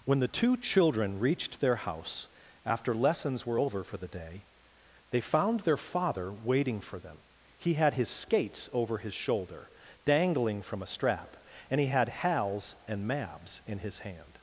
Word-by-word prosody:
When 135 +1 +3
the 125 - +3
two 245 - +3
children 150 - +3
reached 135 - 0
their 125 -3 +4
house, 85 -7 -5 0.4
after 115 +1 0
lessons 135 +1 +1
were 120 -1 0
over 100 -9 0
for 100 - -9
the 90 -1 -9
day, 90 +2 -12 0.7
they 120 0 +2
found 200 - +2
their 160 -7 +3
father 135 - -2
waiting 120 +2 +1
for - - -11
them. - - -17 0.4
He 170 - +1
had 155 -2 +4
his 125 -6 +1
skates - - +1
over 115 -3 -1
his 105 -2 -8
shoulder, - - -3 0.3
dangling 145 - +3
from 100 +1 -7
a 95 - -8
strap, - - -1 0.3
and 135 +3 +3
he 140 - +3
had 130 -3 +3
Hal's 105 - -1
and 105 -1 -4
Mab's 90 - -4
in 105 -2 -6
his 100 -1 -6
hand. 95 -7 -13
120 Hz, 170 wpm, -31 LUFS, 100-145 Hz, 0.7 s, their